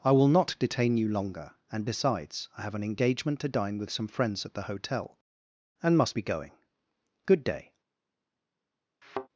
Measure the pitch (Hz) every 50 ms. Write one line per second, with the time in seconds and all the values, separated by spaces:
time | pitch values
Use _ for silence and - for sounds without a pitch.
0 | - 131 139 135 139 139 151 180 170 - - _ 131 120 - - 120 120 120 113
1 | 110 107 107 101 98 98 90 85 73 - _ _ _ _ - 107 104 117 110 -
2 | - 139 117 87 73 - - - - _ _ - 98 107 104 107 104 104 107 -
3 | 127 123 131 - - 151 147 139 - 143 120 120 101 101 104 101 104 98 - -
4 | 110 107 - - 127 110 101 - - - _ 101 98 - 104 98 - - 139 113
5 | - - _ _ _ _ _ _ _ _ _ _ _ _ _ _ - 170 170 160
6 | 123 - - - 98 - 92 78 76 - _ _ _ _ _ _ _ _ _ _
7 | _ _ _ _ _ - 190 165 123 - 82 67 - _ _ _ _ _ _ _
8 | _ _ _ _ _ _ _ _ _ _ _ _ _ _ _ _ _ _ _ _
9 | - - - 392 - _ _